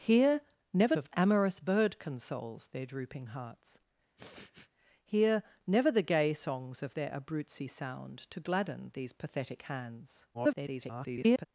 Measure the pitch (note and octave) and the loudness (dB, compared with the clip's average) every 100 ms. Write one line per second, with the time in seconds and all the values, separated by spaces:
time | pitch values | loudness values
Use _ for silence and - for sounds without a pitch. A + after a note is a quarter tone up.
0 | - A#3 C4+ D4 _ _ _ F#3 A#3 D4+ | 6 6 6 4 _ _ _ 2 4 2
1 | - - F#3 G#3 G3 - D3 G3 G#3+ - | 0 2 4 6 2 0 0 2 2 0
2 | E3 C3 - C3 A#2 G#2+ - C3+ B2+ C3+ | -8 -8 -6 -6 -6 -10 -10 -10 -8 -8
3 | B2+ C#3 A#2+ B2+ A#2 - - - _ _ | -8 -10 -10 -10 -10 -14 -20 -20 _ _
4 | _ _ - - - - - _ _ _ | _ _ -20 -18 -20 -20 -20 _ _ _
5 | _ G#3 A3 G#3+ - _ - G3+ C#4+ A3+ | _ 4 4 4 -2 _ 2 4 6 4
6 | D#3+ D#3+ D3+ D3 - C3 B2+ B2+ C#3 - | 4 4 4 0 -4 -6 -8 -8 -8 -4
7 | C#3 C#3 C3+ D#3 D3+ - C3+ - C3+ C3 | -4 -6 -6 -6 -6 -8 -8 -8 -8 -8
8 | C3 B2 - - D#3 F3+ F#3+ B2 B2+ - | -12 -14 -12 -10 -2 -2 -2 -6 -10 -10
9 | B2+ - D3 D3 B2+ B2 - C#3 A#2+ A#2 | -10 -10 -6 -6 -6 -10 -8 -8 -8 -14
10 | - - _ - D4 B3+ C#3+ C3 A#2+ A#2 | -16 -20 _ -2 -2 -2 -6 -8 -8 -10
11 | C3+ B2 A3+ B3 - | -8 2 4 2 2